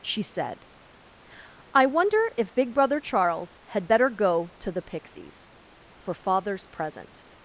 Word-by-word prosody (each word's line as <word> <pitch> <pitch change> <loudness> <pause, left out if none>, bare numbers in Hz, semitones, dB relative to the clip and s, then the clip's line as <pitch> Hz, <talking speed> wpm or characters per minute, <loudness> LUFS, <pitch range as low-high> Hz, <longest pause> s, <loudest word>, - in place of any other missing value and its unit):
She - - -2
said: - - -4 1.1
"I 270 -1 +8
wonder 415 +10 +3
if 230 0 -2
big 255 -2 +1
brother 275 +2 +4
Charles 175 - 0
had 205 -6 -4
better 250 +4 +6
go 180 -5 +1
to 195 - -5
the 180 - -5
Pixies - - -9 0.5
for - - -7
father's 190 0 -1
present." 155 -2 -9
215 Hz, 135 wpm, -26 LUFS, 180-270 Hz, 1.1 s, I